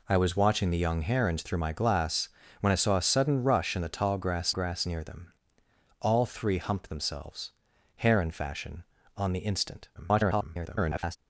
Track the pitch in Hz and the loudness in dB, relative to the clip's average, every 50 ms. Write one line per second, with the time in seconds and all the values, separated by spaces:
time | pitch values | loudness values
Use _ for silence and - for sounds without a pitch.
0 | _ - 98 92 92 90 87 98 101 104 107 - 101 90 87 85 85 82 82 82 | _ 2 4 4 4 4 4 4 4 4 4 2 0 0 2 2 2 0 0 0
1 | 78 80 123 131 120 90 82 78 - - 92 85 80 80 80 - 113 117 104 90 | 0 0 0 2 2 0 0 -2 -4 -4 -4 -2 -2 -2 -2 0 0 2 2 2
2 | 80 80 - - - - _ - - - - - - 101 95 90 - 107 98 92 | 0 0 -2 -4 -6 -6 _ -20 -20 -20 -10 -2 2 2 2 2 2 2 2 2
3 | - - - 135 135 147 143 131 123 135 123 92 - - - 92 85 82 - - | 2 2 2 2 2 2 0 2 2 2 2 2 0 -2 -4 -4 -4 -4 -2 -2
4 | 107 98 101 98 92 92 87 87 85 - - 95 90 87 85 - - 90 85 80 | 0 0 0 0 -2 -2 -2 -2 -2 -2 -2 -2 -2 -4 -4 -4 -4 -4 -4 -4
5 | 78 - - 80 87 - _ _ _ _ _ _ _ _ _ _ _ _ _ _ | -6 -8 -12 -14 -16 -20 _ _ _ _ _ _ _ _ _ _ _ _ _ _
6 | - 107 113 120 123 - - - - 107 95 87 - - 104 92 - - 80 73 | 0 2 4 4 2 0 -4 -2 0 2 2 2 0 -2 -4 -4 -4 -8 -8 -6
7 | - - 73 71 - - - - - - _ _ _ _ _ _ _ _ _ - | -6 -6 -6 -8 -12 -12 -12 -14 -14 -14 _ _ _ _ _ _ _ _ _ 2
8 | - 117 113 101 87 80 - - 78 71 71 - - 78 78 82 - _ _ _ | 4 4 4 4 2 0 -2 -4 -6 -6 -6 -8 -10 -10 -12 -12 -14 _ _ _
9 | _ - _ - 101 95 92 90 - 104 98 - - - - 104 - _ _ - | _ -20 _ -2 0 0 0 0 -2 -2 -2 -2 -4 -6 -8 -16 -18 _ _ -18
10 | - 90 104 107 107 95 - 104 - - 82 87 82 - - - 92 - 76 - | -2 0 2 4 4 4 2 0 -2 -2 -8 -8 -8 -4 -2 0 0 0 0 -2
11 | - 87 - _ _ | -4 -4 -6 _ _